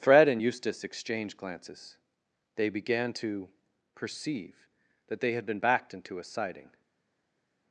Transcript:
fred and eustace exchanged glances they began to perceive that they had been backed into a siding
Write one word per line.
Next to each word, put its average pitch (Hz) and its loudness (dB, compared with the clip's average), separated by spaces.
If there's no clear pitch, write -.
fred 147 10
and 120 0
eustace 113 -2
exchanged 107 -8
glances - -14
they 107 0
began 117 -2
to 101 -6
perceive - -10
that 110 -8
they 123 0
had 117 -4
been 104 -4
backed 117 2
into 92 -10
a 85 -10
siding 82 -10